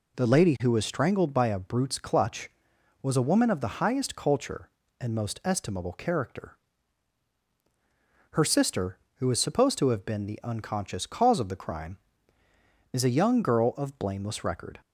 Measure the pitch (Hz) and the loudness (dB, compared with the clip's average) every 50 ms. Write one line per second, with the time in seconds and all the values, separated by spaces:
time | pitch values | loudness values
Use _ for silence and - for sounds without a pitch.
0 | _ _ _ - 127 113 123 147 185 175 139 - 127 123 117 110 101 - - - | _ _ _ 0 2 6 6 6 6 6 4 2 2 2 2 2 0 -2 -2 0
1 | 135 175 208 196 175 147 139 127 123 113 104 95 90 _ - 123 135 135 - - | 0 2 2 2 0 0 2 0 2 2 0 -4 -4 _ -2 -2 0 -2 -4 -10
2 | - - - 147 107 104 - - - - _ _ _ _ _ _ _ _ _ _ | -4 0 2 2 2 0 -2 -10 -14 -14 _ _ _ _ _ _ _ _ _ _
3 | - 135 123 135 120 135 180 220 240 233 202 143 123 104 - - 165 208 254 277 | -4 0 0 0 2 4 4 4 4 2 2 0 -2 -6 -2 -2 0 0 0 -2
4 | 254 - - - - 151 143 131 - - - - - _ _ _ _ _ _ _ | -4 -6 -8 -4 0 0 0 0 -2 -10 -12 -12 -14 _ _ _ _ _ _ _
5 | - 120 113 113 107 98 - - - 185 185 - - - 98 92 87 90 - - | -6 -2 -2 -2 -2 -4 -6 -6 -4 -2 -2 -2 -4 -6 -6 -6 -6 -8 -10 -6
6 | - - 175 160 123 - _ - - - - _ _ _ _ _ _ _ _ _ | -6 -2 -2 -2 -4 -6 _ -16 -16 -16 -20 _ _ _ _ _ _ _ _ _
7 | _ _ _ _ _ _ _ _ _ _ _ _ _ _ _ _ _ _ _ _ | _ _ _ _ _ _ _ _ _ _ _ _ _ _ _ _ _ _ _ _
8 | _ _ _ _ _ _ - 160 156 - - 277 269 - - 104 90 90 - _ | _ _ _ _ _ _ 0 0 2 4 4 2 2 2 0 -2 -2 -2 -4 _
9 | _ _ _ _ 127 127 123 - - 151 - - 254 277 - - 147 131 117 101 | _ _ _ _ 0 0 0 0 -2 0 4 4 4 4 4 2 2 2 2 0
10 | - - 110 104 101 98 107 - - 117 117 113 - - 110 104 98 - - 90 | -2 -4 -4 -4 -4 -6 -8 -8 -6 -6 -6 -6 -6 -4 -4 -4 -4 -6 -8 -8
11 | - - - - 233 254 240 160 113 92 98 - - - 85 78 80 80 98 - | -8 -8 -2 2 4 4 4 2 0 -4 -6 -8 -8 -8 -8 -8 -10 -12 -14 -16
12 | _ _ _ _ _ _ _ _ _ _ _ _ _ _ _ _ _ _ - 127 | _ _ _ _ _ _ _ _ _ _ _ _ _ _ _ _ _ _ -4 0
13 | 127 131 120 143 190 233 254 240 180 131 117 113 113 123 - - 143 139 - _ | 0 2 2 4 2 4 2 2 2 2 4 4 4 2 0 -2 -8 -8 -6 _
14 | - 98 98 98 98 104 107 - - 98 - - - 82 - - _ _ | -4 -4 -4 -4 -6 -6 -8 -4 -4 -4 -6 -4 -10 -16 -16 -16 _ _